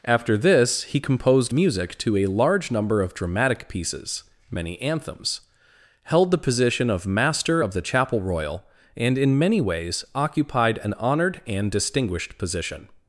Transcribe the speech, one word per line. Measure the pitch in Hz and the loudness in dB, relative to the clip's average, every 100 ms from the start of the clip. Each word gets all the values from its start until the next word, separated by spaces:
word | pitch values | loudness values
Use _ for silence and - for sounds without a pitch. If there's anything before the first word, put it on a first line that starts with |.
After | - 120 120 104 | 2 0 2 2
this | 160 160 120 - | 4 4 4 0
he | - 143 | -2 -4
composed | - 127 127 131 117 | 0 2 4 4 4
music | 123 185 98 87 - | 2 2 0 -6 -4
to | 117 101 | 0 2
a | 98 | 2
large | 98 139 196 - | 2 2 2 0
number | 113 107 107 | -2 0 0
of | 92 | 0
dramatic | - 87 92 131 117 - | -4 -4 0 0 0 -4
pieces, | 92 80 69 - - - _ _ | -8 -6 -8 -10 -12 -14 _ _
many | 90 85 87 | -8 -8 -6
anthems, | 135 160 - - - - _ _ _ _ _ _ | -4 -4 -6 -10 -8 -8 _ _ _ _ _ _
held | - 160 180 | 0 2 4
the | 180 | 2
position | - 120 120 - 123 | 0 2 2 2 0
of | 95 95 | 0 0
master | 98 139 151 - 165 | 0 0 0 0 0
of | 110 | 0
the | 95 | -2
Chapel | - 127 131 117 | -2 0 0 -2
Royal, | 95 85 76 82 _ _ _ - | -2 -4 -4 -8 _ _ _ -4
and | 117 131 | -2 2
in | 139 135 | 4 4
many | 175 226 | 4 2
ways | 104 82 85 - - | 0 -2 -4 -8 -8
occupied | 135 151 - 147 127 117 110 | -4 -2 -2 -2 2 2 0
an | 113 | -4
honored | - 117 151 180 180 - | -2 0 0 -2 -4 -6
and | 98 101 | -4 -2
distinguished | 101 - 143 117 85 - - | -2 -2 -2 -2 -4 -8 -8
position. | 90 87 - 73 - - | -6 -6 -8 -12 -16 -20